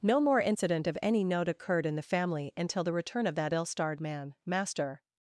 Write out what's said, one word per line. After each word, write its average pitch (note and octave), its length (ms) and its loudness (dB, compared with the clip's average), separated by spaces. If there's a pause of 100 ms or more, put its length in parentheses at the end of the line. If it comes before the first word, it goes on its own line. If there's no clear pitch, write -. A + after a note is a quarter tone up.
No A3+ 160 4
more C#4 220 4
incident F3 460 0
of D#3+ 140 -2
any G#3+ 240 2
note F3 240 2
occurred E3+ 360 0
in D3+ 120 0
the D3+ 40 -2
family E3+ 540 -2
until F3 300 -2
the F3 80 0
return G3 340 -2
of D#3+ 80 -2
that D3+ 160 0
ill E3 140 0
starred D#3 340 -4
man, D3 360 -6 (100)
Master. F3 580 -2 (200)